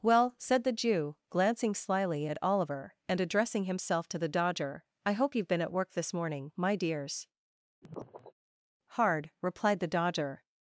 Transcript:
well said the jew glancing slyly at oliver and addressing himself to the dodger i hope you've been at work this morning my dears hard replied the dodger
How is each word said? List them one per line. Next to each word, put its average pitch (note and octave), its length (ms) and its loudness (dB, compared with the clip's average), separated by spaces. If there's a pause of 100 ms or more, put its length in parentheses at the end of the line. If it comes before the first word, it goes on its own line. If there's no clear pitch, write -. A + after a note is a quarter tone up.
well A#3 360 6
said B3+ 240 2
the B3+ 80 2
jew F#3+ 460 0 (120)
glancing G#3 460 2
slyly F3+ 500 0
at D3+ 160 -4
oliver E3 540 -2 (120)
and F#3 140 0
addressing G3+ 440 0
himself F#3 420 -2
to E3 120 -6
the D#3+ 100 0
dodger D#3+ 540 -2 (220)
i G#3 80 2
hope C4 220 0
you've G#3 120 0
been E3+ 140 2
at E3 100 -2
work F3+ 200 -2
this - 240 -4
morning D3+ 420 -4
my F#3 180 2
dears D#3+ 540 -4 (1600)
hard E3 440 0 (100)
replied F#3+ 380 0
the F3 80 -2
dodger E3 560 -2 (180)